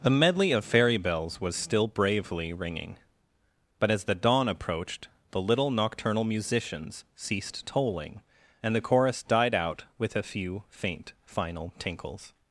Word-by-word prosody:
The 125 - +5
medley 175 +8 +6
of 105 - +3
fairy 120 0 +6
bells 85 -2 -3
was 90 -2 -3
still 110 +4 +2
bravely 100 -5 0
ringing, 85 -2 -7 0.8
but 110 - +3
as 105 -4 0
the 100 - +1
dawn 125 +8 +4
approached, 105 - -5 0.2
the 95 - -2
little 120 +9 +3
nocturnal 110 -1 0
musicians 110 -6 -3
ceased - - -5
tolling - - -2 0.4
and 110 0 0
the 115 - +2
chorus 130 0 +3
died 115 +1 +4
out 85 -1 -1
with - - -3
a - - +1
few 95 +1 -7
faint, - - -6
final 85 +1 -6
tinkles. 90 -4 -8
105 Hz, 150 wpm, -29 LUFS, 90-115 Hz, 0.8 s, medley